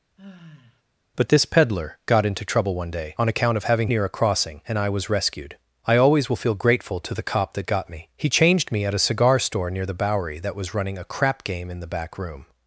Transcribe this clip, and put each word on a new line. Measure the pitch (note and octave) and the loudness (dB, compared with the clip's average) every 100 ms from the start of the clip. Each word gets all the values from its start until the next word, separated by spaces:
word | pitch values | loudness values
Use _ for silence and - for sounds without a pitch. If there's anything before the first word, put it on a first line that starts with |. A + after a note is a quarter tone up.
| _ _ G3 F3+ E3 D3 A#2+ _ _ _ _ | _ _ -20 -20 -20 -20 -20 _ _ _ _
But | - B2 | -4 2
this | D3 | 4
peddler | - E3 C3+ F#2+ D2+ - - | 4 2 4 0 -4 -10 2
got | A2+ | 4
into | G#2 F#2+ | 4 -4
trouble | - A#2 G2 | -2 0 0
one | F2+ E2+ | -2 -4
day | E2 D#2 - | -6 -6 -2
on | A2+ | 0
account | - A#2+ A2 | 2 0 0
of | |
having | - A#2 | 2 0
near | A2+ A2+ | 2 0
a | G2 | -2
crossing, | - A2 F#2+ - D2 - | 0 0 2 -4 -8 -4
and | G#2+ | -2
I | G2+ | 0
was | G2+ - | -2 0
rescued. | G2+ - - C#2+ - _ _ | 0 0 -6 -14 -16 _ _
I | - A#2 | 2 6
always | C3+ D3+ B2+ | 6 4 2
will | A#2 | 0
feel | A#2+ | 0
grateful | G2+ A#2+ A#2+ - F2+ | 2 2 2 0 -8
to | - | -4
the | F#2 | -6
cop | - G#2+ G2 | -2 -2 -2
that | - F#2 | -4 -2
got | G2 - | -4 -4
me. | E2 - _ | -14 -16 _
He | D3 | -2
changed | - E3 F#3 - | 4 4 4 0
me | G#2+ | -2
at | G2+ | 0
a | G2 | 0
cigar | - G#2+ B2 C3 | 0 4 4 4
store | - G2+ F2 | 0 -2 -2
near | F#2 | -2
the | F#2+ | -4
Bowery | F2+ G2+ G#2 E2+ D2+ | -2 0 0 -2 -6
that | F#2+ | -8
was | G2 F#2 | -6 -4
running | G#2+ G2 F#2+ | -4 -4 -6
a | |
crap | E2+ - C3+ C3+ | -10 -2 0 0
game | - F2+ F2+ | -6 -6 -6
in | F2 | -8
the | E2+ | -6
back | F2 E2 - | -6 -6 -8
room. | F2 C#2+ - _ | -8 -10 -18 _